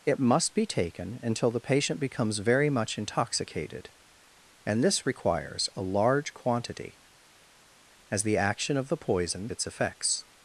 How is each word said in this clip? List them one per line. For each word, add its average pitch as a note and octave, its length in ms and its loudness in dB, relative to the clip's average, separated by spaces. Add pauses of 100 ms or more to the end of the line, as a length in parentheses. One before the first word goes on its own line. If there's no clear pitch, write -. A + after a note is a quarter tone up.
It C#3 140 2
must C3+ 360 4
be A3 100 2
taken F#2 560 -4
until A#2 300 2
the A#2+ 100 -2
patient C#3+ 380 2
becomes A2+ 400 -2
very B2+ 300 4
much A#2+ 280 0
intoxicated, - 920 -4 (760)
and A2 180 2
this F#3+ 220 2
requires E2 720 -2
a A2+ 60 -6
large G#2+ 520 2
quantity, - 680 -4 (1120)
as G2+ 120 0
the G#2+ 140 2
action G2+ 400 0
of C3 120 -2
the E3 80 0
poison F#2 540 -2
its - 160 -6
effects. - 600 -4 (180)